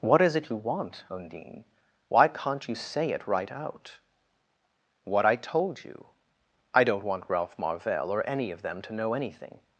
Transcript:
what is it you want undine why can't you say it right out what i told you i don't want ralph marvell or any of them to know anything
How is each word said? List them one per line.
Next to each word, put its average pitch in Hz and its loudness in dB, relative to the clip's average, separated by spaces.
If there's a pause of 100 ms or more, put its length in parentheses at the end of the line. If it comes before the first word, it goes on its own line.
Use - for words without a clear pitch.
what 131 6
is 175 4
it 151 -2
you 117 -2
want 113 -6
undine 82 -12 (460)
why 135 8
can't 143 -4
you 120 -4
say 147 -2
it - -4
right 98 0
out - -12 (1040)
what 101 2
i 110 6
told 160 -4
you - -16 (680)
i 127 8
don't 101 2
want 95 -4
ralph 87 0
marvell 85 -2
or 104 0
any 135 -2
of 87 -8
them 92 -6
to - -12
know 110 -2
anything 120 -8 (220)